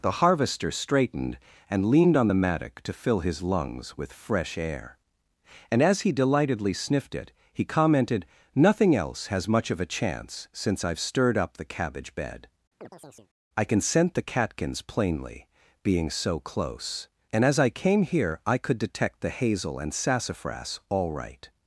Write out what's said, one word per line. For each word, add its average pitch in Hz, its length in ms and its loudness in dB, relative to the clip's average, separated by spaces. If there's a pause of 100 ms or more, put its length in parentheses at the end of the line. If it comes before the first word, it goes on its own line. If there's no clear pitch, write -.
The 101 100 0
Harvester 143 600 2
straightened 71 680 -2 (320)
and 98 200 0
leaned 165 280 6
on 117 120 4
the 98 60 4
mattock 90 480 0
to - 120 -8
fill 113 260 0
his 80 220 -4
lungs 71 560 -4
with 73 160 -10
fresh - 440 -4
air 78 400 -8 (720)
and 117 100 4
as 196 200 4
he 196 100 2
delightedly 131 640 2
sniffed - 400 -2
it - 180 -8 (200)
he - 140 -2
commented, 139 600 2 (300)
"Nothing 185 400 6
else 71 320 -4
has 95 200 -2
much 110 220 2
of 85 100 -2
a 90 60 -2
chance - 680 -6
since - 320 -4
I've 87 160 -2
stirred 123 380 0
up 90 200 -2
the 82 80 -10
cabbage 69 500 -8
bed. 60 320 -10 (1080)
I 110 80 0
can 104 160 4
scent 170 340 2
the - 80 0
catkins - 600 -4
plainly, 69 640 -2 (360)
being 87 280 2
so 82 300 -4
close, - 680 -8 (240)
and 113 120 4
as 139 140 4
I 131 120 4
came 196 320 2
here 113 440 -2
I 120 120 2
could 120 200 -2
detect - 420 -4
the 90 100 -2
hazel 95 480 -2
and 76 160 -4
sassafras 76 840 -4 (100)
all 92 220 0
right." 62 360 -12 (200)